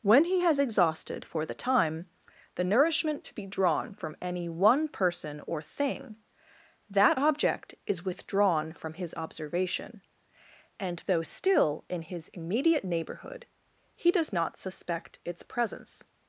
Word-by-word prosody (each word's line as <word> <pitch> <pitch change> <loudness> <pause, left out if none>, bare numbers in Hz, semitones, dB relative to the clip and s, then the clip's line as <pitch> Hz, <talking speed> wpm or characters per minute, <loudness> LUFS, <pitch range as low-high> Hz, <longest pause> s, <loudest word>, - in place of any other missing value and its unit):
When 230 +10 +8
he 370 +1 +2
has 335 -5 +4
exhausted 185 - +1
for 155 -1 -3
the - - -6
time 175 -10 +1 0.5
the 180 - 0
nourishment 300 - +3
to - - -12
be 205 - -7
drawn 190 0 +1
from 190 -7 -7
any 180 -1 -3
one 215 - +4
person 175 - -1
or 160 -3 -3
thing, 270 - -4 0.7
that 200 +5 +5
object 300 +2 +1
is 190 -2 -2
withdrawn 180 -4 +1
from 160 -1 -8
his 175 -2 -6
observation, 165 +3 -3 0.8
and 180 -4 -4
though 175 -4 +2
still 155 - +2
in 180 -2 -3
his 170 0 -8
immediate 230 - +1
neighborhood, 185 - -5 0.5
he 345 - +4
does 330 - +1
not 170 -2 0
suspect 175 -3 -6
its 175 0 -6
presence. 240 -3 -4
185 Hz, 140 wpm, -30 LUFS, 165-260 Hz, 0.8 s, When